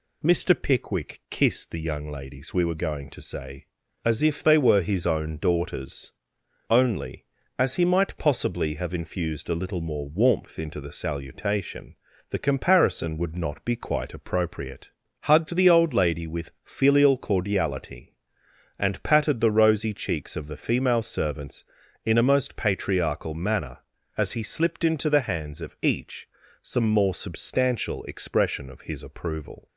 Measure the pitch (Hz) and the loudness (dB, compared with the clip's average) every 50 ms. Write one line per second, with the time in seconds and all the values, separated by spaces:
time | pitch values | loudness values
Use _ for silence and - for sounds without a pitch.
0 | _ _ _ _ - 151 175 - - - 165 - - - 135 120 - - 101 85 | _ _ _ _ 2 2 2 2 4 2 2 2 4 0 0 0 0 -2 -4 -4
1 | 73 - - - _ _ - - 143 120 - - - _ - 85 80 80 76 73 | -4 -6 -14 -20 _ _ 0 2 2 2 2 -2 -8 _ -6 -4 -2 -2 -2 -4
2 | 73 76 73 69 69 67 67 69 71 - - 92 87 85 82 78 85 80 76 71 | -4 -6 -6 -8 -8 -8 -10 -12 -12 -2 0 2 2 2 0 -2 -2 -4 -2 -4
3 | 71 76 - - 73 - - 73 65 67 69 69 _ _ _ _ _ _ _ _ | -8 -10 -12 -10 -10 -8 -8 -8 -8 -8 -12 -14 _ _ _ _ _ _ _ _
4 | _ 117 113 110 147 156 139 - - - 156 156 135 120 107 98 85 95 101 92 | _ 0 0 2 0 0 0 2 2 4 4 6 6 6 4 4 4 2 0 0
5 | 85 87 80 78 78 78 80 76 - 90 87 85 85 - 73 67 67 67 - - | 2 0 0 0 -2 -4 -4 0 2 2 2 2 0 -2 -4 -8 -8 -10 -12 -16
6 | - - _ _ _ _ _ _ _ _ _ _ _ _ 113 123 127 127 104 76 | -16 -16 _ _ _ _ _ _ _ _ _ _ _ _ 2 4 4 2 0 -2
7 | 67 64 62 - _ _ _ _ _ _ _ - 127 135 - - 175 180 180 185 | -4 -8 -10 -14 _ _ _ _ _ _ _ -2 -2 0 2 2 2 2 4 2
8 | 196 - - _ - 147 135 - - 107 87 90 82 78 76 78 90 82 90 85 | 2 0 -4 _ 2 2 2 2 -2 -2 0 0 0 0 0 -2 -4 -2 -2 -4
9 | 82 - - 92 82 80 78 73 - - 85 85 92 87 98 90 82 80 76 73 | -4 -4 -4 -2 -2 -2 -2 -4 -2 -4 -2 -2 -2 -2 -2 -4 -2 -2 -4 -4
10 | 71 71 78 90 117 127 107 - - - - - 80 78 - 76 69 71 - - | -6 -6 0 2 4 4 4 2 -2 -10 -8 -6 -6 -6 -6 -8 -8 -8 -8 -6
11 | - 85 73 69 69 67 64 - - 101 104 104 95 - - 64 50 - - _ | -4 -4 -4 -4 -6 -8 -12 -6 -4 -2 -2 -2 -4 -6 -12 -12 -12 -14 -20 _
12 | _ _ _ _ _ _ - 98 - 143 139 135 - - 190 180 135 98 - - | _ _ _ _ _ _ -8 -2 -2 -2 -2 0 2 2 4 4 4 2 2 -2
13 | 90 80 80 78 87 80 82 90 85 76 73 - _ 117 120 - - - - 64 | -4 -4 -2 -2 -2 -4 -2 -4 -4 -4 -4 -4 _ -4 -4 -4 -2 -4 -2 -2
14 | 64 65 - 76 _ - - 92 90 82 - - 71 65 65 - - - _ _ | -2 -6 -10 -14 _ -2 0 0 0 -2 -4 -8 -8 -8 -8 -12 -16 -20 _ _
15 | _ _ _ _ - - 151 165 131 - 165 175 185 180 170 170 170 156 131 107 | _ _ _ _ 2 4 4 4 4 0 0 4 6 8 8 6 6 4 2 2
16 | 92 87 80 82 82 80 80 85 82 - _ _ _ - - - 135 139 139 143 | 4 4 2 0 -4 -4 -4 -4 -4 -6 _ _ _ -20 -4 2 2 4 6 6
17 | 143 139 135 - - - 101 92 90 101 104 95 82 76 69 69 - - 65 62 | 6 6 4 2 0 0 0 0 2 0 0 0 0 0 -2 -6 -8 -10 -14 -14
18 | 62 _ _ _ _ _ _ _ _ _ _ _ _ _ _ - 101 98 98 - | -14 _ _ _ _ _ _ _ _ _ _ _ _ _ _ -2 -2 -2 -2 -4
19 | _ - 156 151 147 156 135 113 117 110 107 107 110 110 110 107 - 110 104 - | _ 2 2 2 4 0 0 2 2 2 4 6 6 6 4 2 0 -4 -4 -4
20 | - - 90 76 - - - 82 73 73 76 - - - 120 127 131 131 120 117 | -4 -2 -2 -4 -4 -6 -8 -8 -6 -6 -10 -8 -2 -2 0 0 2 2 0 0
21 | 110 - - 92 80 76 71 71 71 67 - - _ _ _ _ _ _ _ _ | 0 -2 -2 -2 -2 -2 -2 -6 -8 -10 -12 -16 _ _ _ _ _ _ _ _
22 | _ 113 110 117 120 131 139 143 - - - - - 107 98 - - - 95 92 | _ 0 2 4 4 4 2 2 2 -2 -8 -2 -2 -2 -2 -2 -2 0 0 2
23 | 85 78 73 - - 82 78 82 87 101 110 98 76 64 64 - _ _ _ _ | 2 0 -2 -4 -6 -6 -6 -4 -2 0 0 -2 -2 -6 -12 -16 _ _ _ _
24 | _ _ _ - 104 - - 117 107 - - - 165 165 _ - - 160 160 147 | _ _ _ -2 -2 0 -2 -2 -2 -4 -2 0 0 -2 _ 0 0 0 0 0
25 | - 156 143 143 127 - 92 80 76 73 73 78 82 76 _ _ - 151 110 69 | 0 2 2 2 2 0 -4 -4 -4 -6 -6 -8 -8 -10 _ _ 0 0 0 0
26 | - - - - - _ _ _ _ _ _ _ _ - - 127 113 110 107 107 | -6 -12 -16 -16 -16 _ _ _ _ _ _ _ _ -2 0 2 2 4 4 4
27 | 101 98 90 - - 87 85 - - - - 131 127 127 123 117 - - 73 67 | 4 2 0 -2 -4 -4 -4 -6 -6 -2 0 0 0 0 0 -2 -4 -4 -4 -6
28 | - 71 71 - - - - 110 101 87 - - 69 65 65 - - - 78 65 | -6 -10 -6 -6 -8 0 2 2 2 2 0 -8 -8 -10 -12 -12 -8 -8 -6 -6
29 | 71 69 _ - - 82 78 78 71 53 53 - _ _ _ | -6 -12 _ -6 -4 -2 -2 -4 -6 -8 -14 -14 _ _ _